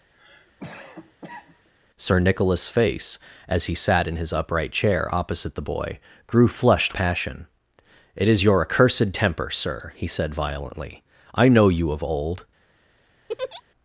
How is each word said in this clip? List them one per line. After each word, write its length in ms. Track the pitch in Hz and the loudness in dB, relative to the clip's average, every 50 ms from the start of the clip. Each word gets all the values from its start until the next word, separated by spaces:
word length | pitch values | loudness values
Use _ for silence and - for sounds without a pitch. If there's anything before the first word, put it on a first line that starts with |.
| _ _ _ _ _ _ - - _ _ _ _ - - - - - - - - - _ _ _ - - 960 880 _ _ _ _ _ _ _ _ _ _ _ | _ _ _ _ _ _ -20 -20 _ _ _ _ -18 -16 -16 -18 -20 -20 -20 -20 -20 _ _ _ -20 -18 -18 -20 _ _ _ _ _ _ _ _ _ _ _
Sir 220 | - - - 98 92 | -10 -2 0 2 4
Nicholas' 480 | 90 95 95 - 101 92 90 87 - | 4 2 2 2 0 0 0 -2 -4
face, 520 | - - 120 117 92 65 - - - - - - - - - - | -2 0 0 0 0 -2 -4 -8 -10 -10 -12 -16 -20 -20 -20 -8
as 180 | - - 90 - | -4 -4 -4 -2
he 100 | - 87 | -2 -4
sat 320 | - - - 95 87 82 | -2 0 2 2 2 0
in 100 | 80 82 | -2 -4
his 160 | 82 85 80 85 | -6 -6 -4 -4
upright 380 | 78 80 - - 80 76 67 | -4 -4 -2 -4 -4 -4 -4
chair 420 | - - - 107 95 - - - - | -4 -2 0 0 0 0 -2 -2 -4
opposite 420 | 87 87 - 87 - - - - | -4 -4 -4 -6 -6 -6 -8 -8
the 60 | - | -8
boy, 380 | 78 78 78 - - - - - _ - - _ _ | -6 -6 -6 -6 -6 -8 -10 -12 _ -20 -20 _ _
grew 200 | - - 117 120 | 0 4 4 4
flushed 480 | 113 - - 123 123 101 85 - - | 4 2 2 4 4 4 4 2 -4
passion. 540 | - - 92 87 87 - - - 67 - 80 _ _ _ _ _ _ _ _ _ _ _ _ _ _ | -2 -2 -2 -2 -2 -4 -6 -8 -10 -12 -18 _ _ _ _ _ _ _ _ _ _ _ _ _ _
"It 120 | - 98 107 | 0 2 4
is 160 | 113 98 95 | 4 4 4
your 180 | 107 98 90 | 4 4 4
accursed 520 | 80 - - - 127 127 - - 117 101 | 0 0 4 4 4 4 4 2 0 0
temper, 380 | - - 110 95 78 - 69 - | 0 -2 -2 -2 -2 -4 -8 -6
sir," 420 | - - - 82 67 58 - - - | -6 -6 -4 -6 -6 -8 -12 -16 -12
he 100 | - 92 | -10 -8
said 280 | 92 - - 85 78 76 | -6 -4 -4 -4 -4 -4
violently. 680 | 78 76 73 71 71 71 62 - - 71 - - - _ _ _ _ _ - - | -4 -4 -4 -6 -8 -10 -10 -10 -12 -12 -12 -14 -20 _ _ _ _ _ -8 2
"I 140 | 107 117 131 | 4 6 8
know 200 | 123 110 104 98 | 8 8 8 6
you 220 | 87 85 85 78 | 4 4 0 -2
of 120 | 76 76 - | -2 -4 -4
old. 420 | - 80 71 73 80 92 - - _ _ _ _ _ _ _ _ _ _ _ _ _ _ _ _ _ 453 - 508 523 622 - _ _ _ _ | -4 -4 -4 -2 -4 -6 -8 -10 _ _ _ _ _ _ _ _ _ _ _ _ _ _ _ _ _ -8 -8 -8 -10 -10 -20 _ _ _ _